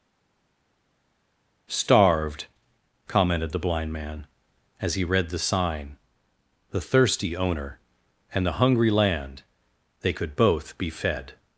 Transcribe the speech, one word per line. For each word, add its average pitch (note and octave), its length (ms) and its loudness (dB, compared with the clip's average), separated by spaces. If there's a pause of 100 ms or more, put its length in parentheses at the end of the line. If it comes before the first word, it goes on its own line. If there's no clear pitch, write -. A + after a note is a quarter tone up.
(1700)
"Starved," E2 760 4 (600)
commented F2 460 0
the F2 60 -4
blind D#2+ 340 -2
man, D2+ 340 -8 (540)
as F2 140 -4
he F#2 100 -2
read F2+ 240 0
the E2+ 100 -6
sign. D#2+ 600 -4 (720)
"The F#2+ 100 -2
thirsty G#2+ 560 0
owner D#2+ 420 -4 (540)
and F#2 140 0
the D#2+ 60 0
hungry A#2 380 4
land: E2 520 0 (580)
they F2+ 140 0
could D#2 200 -6
both G2+ 440 0
be F2 100 -4
fed." D2+ 460 -6 (220)